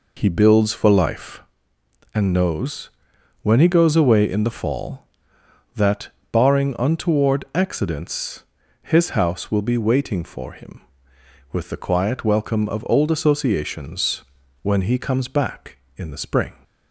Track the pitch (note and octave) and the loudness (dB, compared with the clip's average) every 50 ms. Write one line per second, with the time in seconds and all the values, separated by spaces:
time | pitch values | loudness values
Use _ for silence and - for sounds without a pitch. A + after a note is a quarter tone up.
0 | _ _ _ - - G2 E2+ F2 G#2 G#2+ G#2+ A2 A2 G#2+ - - - G#2+ G2+ G2 | _ _ _ -2 -2 -2 2 4 6 6 6 6 4 0 -4 0 2 4 4 4
1 | E2 - - - - - - - - _ _ _ _ _ _ _ _ _ _ _ | 2 0 -4 -8 -14 -18 -20 -20 -20 _ _ _ _ _ _ _ _ _ _ _
2 | _ _ _ A2 G2+ F#2+ F2+ F2+ F2+ F2 D#2+ D#2 G#2+ D3 - - - - _ _ | _ _ _ -2 0 2 2 2 2 0 0 -2 -4 -6 -8 -10 -16 -18 _ _
3 | _ _ _ _ _ _ _ _ _ G#2 A2+ B2 D#3+ F3+ F3 E3+ E3 D#3+ D3 E3 | _ _ _ _ _ _ _ _ _ 2 4 4 4 4 4 4 2 4 4 4
4 | D3+ B2+ A2+ G#2+ G#2 - D#2 G#2 G#2+ A#2+ - - - D#2+ C#2 A#1 G1+ - C3+ - | 4 4 4 4 4 2 0 -2 -2 -2 -4 -4 -6 -4 -4 -4 -6 -10 -12 -14
5 | _ _ _ _ _ _ _ _ _ _ _ _ _ _ _ G#2+ G#2 G2 G2+ - | _ _ _ _ _ _ _ _ _ _ _ _ _ _ _ 0 2 2 2 -2
6 | - - _ _ _ _ - A2+ B2 C3+ C#3+ C#3 C#3 C#3 - - B2 D3 E3 D#3+ | -8 -20 _ _ _ _ 0 2 4 4 2 2 0 -2 -2 -2 0 0 0 0
7 | - F3+ D#3 C#3+ C#3+ C3+ C3+ C#3 - _ - F3 F#3+ F#3 - - G#2 E2+ D#2+ D2 | 0 0 2 2 2 2 0 -2 -4 _ -2 -2 -2 -2 -2 -4 -4 -4 -2 -6
8 | E2+ - - - - - - - _ _ _ _ _ _ _ _ _ - - E3 | -6 -8 -8 -10 -10 -10 -12 -16 _ _ _ _ _ _ _ _ _ 2 2 2
9 | E3+ - - A#2+ F2+ E2+ F2 - - - A2 G#2 G#2 A#2 A#2+ A#2+ G#2+ G#2+ B2 C#3 | 2 2 0 0 0 0 0 -4 -6 -2 -2 -2 0 0 -2 0 0 2 0 0
10 | C#3+ - G#2+ F2+ E2 - - - B1+ C2 - - - - - - _ _ _ _ | 0 -2 -4 -4 -6 -6 -10 -10 -10 -10 -12 -14 -18 -18 -18 -20 _ _ _ _
11 | _ _ _ _ _ _ - - _ _ - F2+ - - F2 - - - F2+ F2 | _ _ _ _ _ _ -20 -20 _ _ -6 -6 -4 -4 -8 -8 -2 -2 0 0
12 | F#2 G#2 B2+ - - G#2+ G#2 G#2 - - A2+ G#2+ G#2+ G2+ - A2 - - A2+ C#3 | 0 0 -2 -2 0 0 0 0 0 -2 -2 -2 -2 -2 -4 -6 -2 0 2 2
13 | D3+ D3+ D#3+ - - D3+ D3 C#3+ - B2+ G2 D#2 D2+ - - E2 C#2 C#2+ E2+ F2+ | 2 2 -2 0 2 0 0 2 0 -2 -2 -2 -2 -6 -8 -10 -10 -10 -6 -6
14 | - - - - - _ _ _ _ _ _ _ _ G2+ G2+ G2 F2+ G2 B2+ B2 | -6 -6 -6 -8 -14 _ _ _ _ _ _ _ _ 0 0 0 0 0 -2 -2
15 | - - C3 C3 B2+ - _ D3 C3 - - - _ - - _ _ _ _ - | -2 -2 -2 -2 -4 -2 _ -2 -2 -2 -6 -12 _ -20 -20 _ _ _ _ -10
16 | F2+ D#2+ C#2+ - - - - C3 F2+ - - _ _ _ _ _ _ _ | -10 -10 -8 -10 -10 -2 -2 -2 -2 -2 -10 _ _ _ _ _ _ _